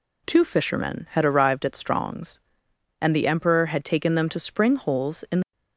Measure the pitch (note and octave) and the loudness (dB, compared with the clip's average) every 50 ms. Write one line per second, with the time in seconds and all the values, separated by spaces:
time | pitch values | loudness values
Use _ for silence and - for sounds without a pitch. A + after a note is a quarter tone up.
0 | _ _ _ _ _ - - E4+ E4+ - - D#3+ - - - - - - - - | _ _ _ _ _ 2 2 2 2 4 0 -2 -2 0 -4 -4 -4 -6 -6 -8
1 | E3 - - D#3+ D#3 D3 C#3 C#3 C#3 C3+ C3+ C3+ - C3+ - - - - - - | -12 -4 0 2 2 4 4 4 4 4 2 0 -2 -6 -6 -6 -4 -2 -2 -2
2 | - - - - - - - - _ _ _ _ _ _ _ _ _ _ _ _ | -2 -6 -8 -10 -12 -14 -18 -20 _ _ _ _ _ _ _ _ _ _ _ _
3 | - D#3+ D#3 D3+ - C#3 D#3+ E3 - F3 E3 E3 E3 D3+ D3+ D3+ - - E3 D3+ | 0 0 2 2 2 0 0 0 2 2 2 2 2 0 -2 -6 -2 -2 -2 0
4 | - E3 E3 D#3+ D#3+ D#3+ - F3 - - _ - G#3+ A#3+ C#4+ C4+ - - C3+ B2+ | 0 0 0 2 0 -2 -2 -6 -6 -4 _ 2 2 2 2 2 0 -2 -2 -2
5 | C3+ C#3+ E3 - - _ - F#3 F3+ _ _ _ _ _ _ | -2 -4 -6 -10 -8 _ -2 -2 -2 _ _ _ _ _ _